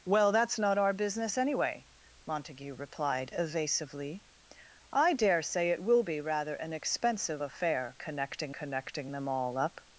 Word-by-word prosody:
"Well, 205 +2 +5
that's 230 +3 +3
not 205 -2 +3
our 195 0 +4
business, 210 +3 -1
anyway," 260 +1 0 0.4
Montague 145 -3 -7
replied 140 -1 -3
evasively. 155 0 -2 0.7
"I 315 +6 +5
dare 200 - +4
say 175 +2 +1
it 175 0 0
will 240 +3 +6
be 165 -9 -3
rather 150 0 -2
an 160 0 -7
expensive 160 -2 0
affair, 135 -4 -2
connecting 140 -1 -5
connecting 140 -1 -6
them 140 -1 -6
all 130 -1 -2
up." - - -1
160 Hz, 145 wpm, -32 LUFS, 140-205 Hz, 0.7 s, will